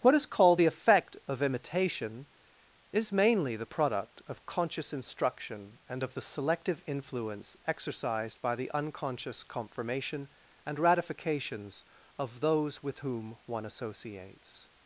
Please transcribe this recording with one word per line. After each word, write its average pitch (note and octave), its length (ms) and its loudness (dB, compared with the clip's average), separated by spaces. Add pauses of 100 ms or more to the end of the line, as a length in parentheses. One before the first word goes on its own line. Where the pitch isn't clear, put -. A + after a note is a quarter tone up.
What C4 140 8
is C#4+ 100 2
called F3 340 8
the E3+ 80 6
effect - 520 4 (100)
of C3 160 -2
imitation C3+ 840 -2 (680)
is G#3+ 180 0
mainly G3 460 4
the A2+ 100 -6
product A2+ 600 0
of - 180 -10
conscious E3 460 -2
instruction A#2+ 840 -4 (100)
and C3 160 -4
of B2 100 -8
the D3+ 60 -4
selective D#3 680 -2
influence A#2 720 -6 (100)
exercised A#2 760 -4
by A#2+ 140 0
the B2+ 180 -4
unconscious D3 680 -6
confirmation B2+ 880 -6 (360)
and D3+ 140 -6
ratifications D3+ 1040 0 (340)
of A#2+ 220 -6
those D3+ 420 2
with C#3+ 200 -6
whom A2+ 380 -6 (100)
one A2+ 180 -6
associates. G#2 1040 -10 (180)